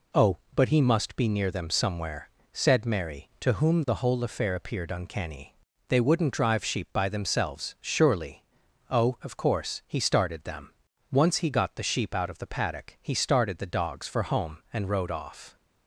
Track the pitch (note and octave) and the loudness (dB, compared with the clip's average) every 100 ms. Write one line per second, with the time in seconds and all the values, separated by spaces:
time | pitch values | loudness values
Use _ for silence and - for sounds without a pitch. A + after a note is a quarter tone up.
0 | _ E3 G#2+ F2+ _ - B2 D3+ B2+ A2 | _ 4 4 2 _ 0 4 4 4 2
1 | - - A#2 G#2 G2 F2+ E2 - G2+ E2+ | 0 -2 0 2 0 -2 -4 0 0 -2
2 | D#2+ D2+ - _ _ - - B2+ A#2 G#2 | -6 -8 -14 _ _ -2 2 2 2 -2
3 | E2 D2 - _ C3+ F#2+ D#3 E3+ C#3+ A2 | -2 -8 -14 _ -2 2 2 2 0 0
4 | B2 B2 A#2+ - G#2+ F#2 - G2+ E2+ F2+ | 0 0 -4 -4 -2 -2 -4 -6 -4 -6
5 | F2+ A2 E2 C#2 - _ _ _ _ B2+ | -6 -6 -6 -8 -16 _ _ _ _ 2
6 | A#2+ D#3+ D#3 - A#2 A2 - G#2 E2+ - | 2 2 0 0 0 0 0 -6 -4 -2
7 | G2 G#2 G2 - E2 C#2 - - - - | -2 -2 -2 0 -2 -4 -12 -12 -8 4
8 | D#3 F#2 D2 - _ _ _ _ _ B2+ | 4 4 -2 -12 _ _ _ _ _ 0
9 | A#2 C3 B2+ - D3+ F2+ - - _ C#3 | 0 -2 -12 -2 0 0 -4 -10 _ -4
10 | - B2 F2+ D#2+ - D2+ C#2+ _ _ _ | 2 2 2 -4 -8 -12 -14 _ _ _
11 | _ C3 E3+ - D#3+ B2+ F#2+ - - - | _ 4 4 2 0 0 0 -2 -4 -2
12 | G#2+ G2 F2 E2+ - - F#2+ D#2 - - | -2 -2 -4 -6 -8 -4 -4 -4 -14 -14
13 | - B2 - C3+ G#2+ F2 F2+ G2 E2+ C#2+ | -6 -4 2 2 2 -2 -4 -2 -2 -6
14 | - A#2+ G#2 C3 E2 D#2+ _ A2+ G2 G2+ | -4 -4 0 -2 -2 -8 _ -6 -2 -2
15 | F2+ E2 C#2 - - _ _ _ | -2 -6 -8 -16 -20 _ _ _